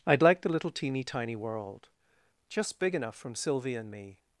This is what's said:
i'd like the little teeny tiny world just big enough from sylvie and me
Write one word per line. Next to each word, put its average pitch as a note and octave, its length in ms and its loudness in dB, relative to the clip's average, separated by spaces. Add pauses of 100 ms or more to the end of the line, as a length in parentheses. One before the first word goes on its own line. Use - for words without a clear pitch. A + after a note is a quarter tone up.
i'd C#3+ 160 6
like F3+ 180 8
the F#3+ 80 0
little E3 220 0
teeny C3+ 320 -4
tiny A#2 320 -4
world A2 520 -8 (640)
just - 300 -4
big F#3 160 0
enough A#2 200 -4
from A#2+ 200 -10
sylvie C3 400 -2
and A2 160 -8
me G2+ 260 -16 (240)